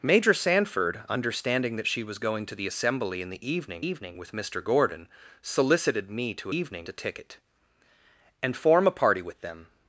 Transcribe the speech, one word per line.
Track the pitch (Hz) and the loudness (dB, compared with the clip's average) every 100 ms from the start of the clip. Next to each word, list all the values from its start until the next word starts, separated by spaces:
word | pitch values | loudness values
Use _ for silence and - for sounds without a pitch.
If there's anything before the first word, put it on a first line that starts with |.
Major | 131 202 214 | 6 6 6
Sanford, | 190 175 185 208 98 87 - - | 2 4 2 2 0 -2 -2 -4
understanding | 123 117 - 123 123 123 | -2 -2 -2 0 0 0
that | 110 - | -2 -2
she | - | -4
was | 107 98 | -4 -4
going | 113 110 104 | -2 -2 -6
to | |
the | 101 | -6
assembly | 98 - 120 131 104 92 | -6 -2 -2 0 -2 -4
in | 90 | -6
the | 92 120 | -8 -4
evening | 175 151 85 | -4 -6 -6
evening | 165 185 90 87 | -6 -6 -10 -12
with | 87 | -10
Mister | 107 101 90 | -8 -6 -6
Gordon, | 87 131 127 82 82 - - - | 0 2 2 -2 -14 -20 -20 -18
solicited | - - 135 165 - 110 98 | -4 0 4 4 4 0 -4
me | 107 123 | -6 -6
to | 98 98 | -6 -4
evening | 160 170 87 85 | -4 -4 -8 -12
a | |
ticket, | - 107 - - - _ _ _ _ _ _ _ _ _ _ | -8 -8 -8 -18 -20 _ _ _ _ _ _ _ _ _ _
and | 127 123 | -4 2
form | 160 170 190 | 6 8 6
a | - | 4
party | 117 92 | 4 4
with | 87 - | -2 -10
them. | 87 82 80 _ | -12 -12 -20 _